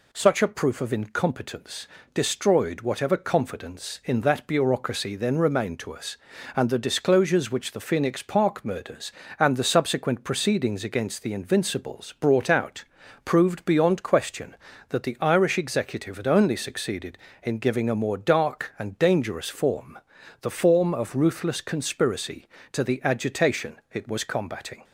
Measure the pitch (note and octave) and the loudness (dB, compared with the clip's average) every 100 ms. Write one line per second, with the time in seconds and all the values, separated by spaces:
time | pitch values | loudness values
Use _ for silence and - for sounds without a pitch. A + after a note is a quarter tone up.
0 | _ - G3 - G#3 - C#3+ - A#2+ A#2 | _ 2 2 4 -2 0 -2 0 -4 -4
1 | G#2+ - F3 B2+ - - - - - - | -4 -2 -2 -2 -12 -14 -14 -16 -16 -20
2 | _ - C#3+ - G3+ E3+ E2+ F2 A#2 G#2+ | _ -4 -2 0 4 4 2 -4 -6 -4
3 | C#3 F#3 - E3 B2+ - E2+ F2+ - - | -2 -2 2 0 0 -8 -12 -12 -14 -10
4 | - A#2+ C3+ D3 - D3 C3 B2+ - G#2+ | -2 2 2 0 0 0 2 0 -2 -4
5 | G#2 G2+ A#2+ D3 D#3+ C#3 G2+ - - D#2 | -6 -4 -2 2 2 2 -2 -6 -12 -12
6 | - - - - - - B2 B2+ A#2 - | -14 -14 -20 -18 -6 0 2 2 0 -2
7 | - F#3 F3+ F3+ A#2+ B2 - A2 - D#3+ | 4 4 4 0 0 -4 -6 -12 -2 0
8 | C#3 C3 - G3+ G#3 - A2+ F2+ - - | 0 -4 -2 2 2 -2 -6 -6 -8 -14
9 | - - - - D3+ B2+ B2 E3+ - - | -16 -16 -20 2 2 4 4 2 2 -4
10 | - A#2+ - B2+ - G#3 B2 G2+ G#2+ B2 | -2 -4 -4 -2 0 2 0 -2 -4 -4
11 | G#2+ - A2+ G2+ F#2 G3 - - - - | -4 -6 -6 -6 2 2 2 -4 -8 -14
12 | - - D3+ C3+ - D#3+ - - - _ | -18 0 4 4 4 0 0 -14 -20 _
13 | - - - E3+ F3+ F3 - D#3 E3+ F#3 | -20 -18 2 4 4 0 0 4 4 2
14 | - D#3+ - - - - - - _ B2+ | 2 2 2 -12 -14 -16 -20 -20 _ -4
15 | - - D#3 F3 F#3 - D3 C#3 - A2 | -4 -2 2 4 2 0 -2 -4 -4 -8
16 | - G2 A#2 F3 G3 G#2+ - - - G2 | -10 -6 2 4 4 0 -6 -8 -6 -6
17 | F2+ - - - - A2+ B2+ A#2 A#2 A2 | -8 -16 -20 -8 -6 0 0 2 0 0
18 | A2 G2 G#2+ D#3+ D3+ - - - G#2 G2 | -2 0 2 2 2 -4 -14 -10 -10 2
19 | E3 F3+ A2 E2 - - D3 F2+ - - | 4 4 2 -6 -10 -2 -2 -2 -8 -20
20 | _ - - - A#2+ - F3 E3+ F3+ C#3 | _ -20 -20 -8 -8 2 4 6 4 0
21 | A#2 C3 D#3+ - E3+ - - D#3+ - - | -2 2 2 2 -6 -6 -6 -4 -4 0
22 | D3 F#2 - - _ - - - B2+ B2+ | 0 0 -8 -12 _ -20 -8 -4 -2 0
23 | C#3 B2+ C#3 - D#3+ - - - _ A2+ | 0 0 -2 0 0 0 -8 -14 _ -10
24 | F#2+ G#2+ - A#2 F#2+ F2+ - - - | -6 -6 -4 -6 -6 -10 -12 -18 -20